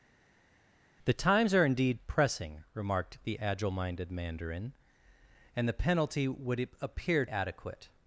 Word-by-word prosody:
"The - - +4
times 200 +4 +5
are 180 -3 +9
indeed 130 -3 +2
pressing," 75 0 +1
remarked 100 -4 -2
the 110 -2 -4
agile 100 -1 -1
minded 90 -1 -4
Mandarin, 85 +6 -6 0.8
"and 120 0 +1
the 115 - +1
penalty 155 -5 +1
would 125 -2 -2
appear 145 +1 0
adequate." 95 -4 -5
110 Hz, 120 wpm, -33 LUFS, 90-140 Hz, 0.8 s, are